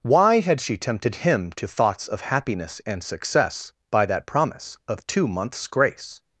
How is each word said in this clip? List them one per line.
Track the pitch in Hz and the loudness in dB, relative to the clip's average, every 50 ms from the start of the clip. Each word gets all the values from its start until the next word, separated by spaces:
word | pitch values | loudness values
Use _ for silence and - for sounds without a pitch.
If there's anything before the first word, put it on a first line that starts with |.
| - | 4
Why | 117 135 175 196 214 233 233 | 4 6 6 8 6 6 4
had | 180 180 160 135 | 4 2 0 0
she | - - 113 | 0 -4 -4
tempted | 92 - 131 113 104 - 123 107 | -4 -2 -4 -4 0 -2 -2 -2
him | - - 175 156 104 90 85 - | 0 0 2 2 2 0 -6 -6
to | - - | -8 -8
thoughts | - - - 117 107 98 - - | -6 0 2 2 2 2 -2 -6
of | - 107 101 | -8 -8 -8
happiness | - - 135 139 - - 104 90 82 82 - - - | -4 -2 -2 -2 0 -2 -4 -4 -6 -8 -12 -10 -8
and | 110 101 92 - | -6 -6 -6 -6
success | - - - - - - 151 101 - - - - - _ _ _ _ | -8 -10 -8 -8 0 2 2 2 2 -4 -10 -14 -16 _ _ _ _
by | - 107 104 | 2 2 4
that | 95 95 87 - | 4 2 -2 -4
promise | - - 143 156 117 - - - - - _ _ | -2 0 0 0 0 -2 -10 -16 -18 -18 _ _
of | - 107 95 _ | -8 -8 -6 _
two | - - 196 180 | -2 0 0 0
months' | 117 90 90 98 123 - - - | 2 0 -2 -4 -6 -6 -10 -12
grace? | - - 131 139 - - - - - - - _ _ _ _ | -4 2 2 2 2 2 -6 -18 -18 -18 -20 _ _ _ _